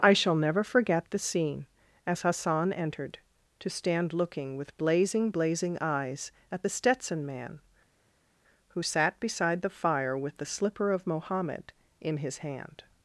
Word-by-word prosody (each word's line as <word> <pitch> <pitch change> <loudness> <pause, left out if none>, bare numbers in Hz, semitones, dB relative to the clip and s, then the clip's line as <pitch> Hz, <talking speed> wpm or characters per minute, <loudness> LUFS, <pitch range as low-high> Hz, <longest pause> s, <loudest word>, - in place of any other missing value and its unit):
I 200 -1 +12
shall 195 -4 +5
never 155 +6 +3
forget 200 -8 +3
the 200 - 0
scene 160 -9 -1 0.4
as 175 -1 0
Hassan 175 0 +2
entered, 155 -6 -5 0.4
to - - -4
stand 170 -1 0
looking 160 -6 -3
with 140 0 -9
blazing 185 +8 +3
blazing 170 -1 0
eyes 140 -3 -2 0.2
at 185 +1 -7
The 200 - 0
Stetson 200 - +1
Man, 135 +1 -9 1.1
who 175 - -4
sat 165 +2 +2
beside 175 -7 +1
the 195 +2 -1
fire 140 -8 +1
with 140 +2 -5
the 145 - -6
slipper 200 +4 0
of 185 -1 -1
Mohammed 175 0 -3 0.3
in 155 -2 -2
his 135 -3 -5
hand! 150 +1 -10
170 Hz, 150 wpm, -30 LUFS, 150-190 Hz, 1.1 s, I